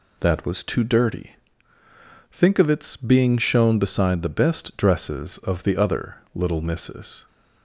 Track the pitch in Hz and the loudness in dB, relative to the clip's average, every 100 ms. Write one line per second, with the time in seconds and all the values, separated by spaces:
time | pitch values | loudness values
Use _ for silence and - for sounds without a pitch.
0 | _ _ 87 80 - 92 - - 117 117 | _ _ 0 0 -2 -6 -4 -2 2 2
1 | 120 - - _ _ _ _ _ _ _ | 2 -2 -14 _ _ _ _ _ _ _
2 | - - _ - 180 196 151 151 - - | -20 -20 _ 0 2 4 2 0 -4 -8
3 | 113 131 127 120 - 123 117 110 101 - | 2 4 4 2 2 2 4 2 0 0
4 | 95 90 82 - 143 160 - - 101 87 | 0 0 -2 0 0 0 -8 0 2 2
5 | - 69 80 - - 90 101 92 101 65 | -2 -6 -8 -8 -6 -2 -2 0 0 -2
6 | - - _ - 87 82 82 82 - - | -6 -18 _ -4 -2 -2 -2 -4 -6 -8
7 | - - - _ _ _ | -14 -14 -18 _ _ _